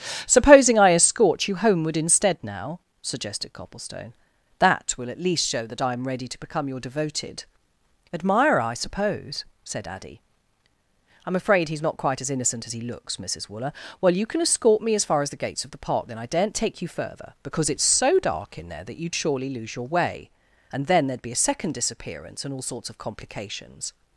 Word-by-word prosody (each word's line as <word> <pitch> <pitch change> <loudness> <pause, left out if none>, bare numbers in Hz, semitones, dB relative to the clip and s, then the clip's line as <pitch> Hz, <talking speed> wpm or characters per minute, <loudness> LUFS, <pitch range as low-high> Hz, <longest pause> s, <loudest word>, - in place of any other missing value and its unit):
"Supposing 255 -3 +9
I 195 -3 +8
escort 415 - +5
you 200 - -2
homeward 180 -6 +1
instead 165 +2 +4
now?" 110 - -10 0.2
suggested - - -6
Copplestone. - - -14 0.4
"That - - +3
will 125 -1 -9
at 155 - -13
least 170 -8 +1
show 115 - -3
that 120 +4 -11
I 130 -2 -1
am 125 +2 -7
ready 130 -1 -6
to - - -11
become 155 -4 -6
your 130 -1 -8
devoted" 150 +4 -6 0.7
"Admirer, 195 - +3
I 115 -2 -3
suppose," 145 - -5 0.2
said - - -9
Addie. - - -14 1.0
"I'm 180 - -3
afraid 180 -3 +2
he's 155 -1 -7
not 155 - -3
quite 130 - -1
as 130 +1 -4
innocent 125 -3 -1
as 115 - -7
he 115 - -9
looks, 120 -1 -9
Missus - - -6
Wooler. 130 +9 -8 0.3
Well 180 -2 +4
you 205 +5 -2
can 335 - -4
escort 225 -10 +4
me 225 -1 0
as 205 - +2
far 155 -4 0
as 145 - -4
the - - -11
gates - - -5
of - - -22
the - - -17
park, - - -4
then 115 -2 -12
I 115 +1 -10
daren't 185 - -1
take 220 -4 -3
you 175 - -7
further, - - -10
because 155 +2 -2
it's 145 - -1
so 280 +9 +5
dark - - -5
in - - -14
there - - -13
that - - -13
you'd 170 +1 -7
surely 135 -1 -2
lose 115 -4 -9
your 120 -1 -8
way, 170 +4 -2 0.4
and 135 +2 -5
then 165 -5 +3
there'd 125 -3 -7
be 120 - -10
a 120 - +3
second 210 - -3
disappearance 120 -1 -6
and 140 -1 -8
all 130 - -10
sorts 120 -4 -7
of - - -19
complications." 65 +2 -11
155 Hz, 205 wpm, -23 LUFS, 125-195 Hz, 1.0 s, Supposing